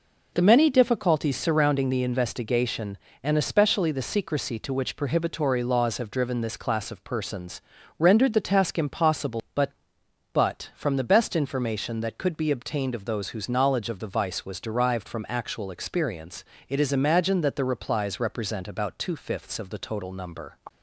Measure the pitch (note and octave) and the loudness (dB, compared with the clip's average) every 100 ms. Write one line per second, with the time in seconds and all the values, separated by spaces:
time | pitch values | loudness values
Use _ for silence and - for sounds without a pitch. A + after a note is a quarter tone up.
0 | _ _ _ - F3+ B3 D#4 B3+ B3 A#3+ | _ _ _ 2 6 8 8 6 4 2
1 | F#3 D#3 D3 C3 - D3+ D3 C#3 C3+ C3 | 2 2 2 0 2 4 4 4 2 0
2 | B2 B2 A#2+ - A2+ B2 B2 - G#2+ G2 | 0 0 0 -2 0 2 2 -2 -6 -8
3 | _ _ C#3+ D3+ - - G#3 - E3 C3+ | _ _ 0 0 2 4 4 2 0 -2
4 | - G#3 - D3 - A2+ - C3+ B2+ - | -2 -2 -2 -4 -4 -6 -4 -4 -4 -4
5 | C#3 E3 E3 - C#3+ B2+ A#2+ B2 A#2+ A2 | 0 0 -2 -2 0 0 2 2 2 -2
6 | A2 C3 B2 B2 A2+ - - A2 - G2+ | -4 -2 0 0 -2 -4 -2 -2 -4 -12
7 | - A#2 - G2 F2+ - _ - - _ | -6 -6 -4 -8 -8 -14 _ -20 -20 _
8 | E3+ G#3+ C4 G#3+ - G3 F#3 - D3 - | 6 6 4 2 2 2 2 -2 -4 2
9 | D#3+ D#3 C3+ A2+ - - C#3 _ _ _ | 2 2 -4 -6 -4 -2 -2 _ _ _
10 | _ _ _ D3+ G#2+ - - _ D3+ C#3 | _ _ _ 2 2 0 -16 _ -2 0
11 | A#2+ G#3 - E3 C#3+ C3 A#2+ G#2+ - A2+ | 4 4 4 -2 0 -2 -2 -2 -4 -4
12 | A2+ - F#3 D#3+ D#3 C3 - D3 C3 A#2 | -4 -2 -4 -2 -2 -2 -2 -4 -2 -4
13 | G2 G#2+ G2 A2+ G#2 B2 C#3 C3 G#2+ F#2+ | -4 -4 -4 -6 -2 2 2 2 -2 -6
14 | G#2+ A2+ G2 - - F#2 A2+ A2+ B2 A#2+ | -4 -2 -2 -4 -10 -8 -4 0 0 0
15 | - A#2 G#2+ B2 - - G2 F2+ - F3+ | -4 -8 -4 -6 -6 -8 -8 -8 -6 -2
16 | C#3+ E2+ E2 - - - _ C#3 C#3 C3+ | -2 -4 -10 -14 -18 -20 _ -2 0 2
17 | C#3+ E3+ F3 F#3+ D3 - C3 B2 - A2+ | 2 2 2 0 0 0 -4 -4 -2 -2
18 | G#2 - A2+ - G#2 G#2 F#2 G2 G#2 - | -2 -2 -4 -2 -4 -4 -6 -4 -6 -4
19 | - D#3+ - F#2+ - - F#2+ G#2+ - G#2+ | -6 -6 -4 -6 -6 -10 -8 -8 -6 -6
20 | F#2 F#2+ F2 E2 D2 - - _ | -4 -8 -8 -10 -12 -16 -20 _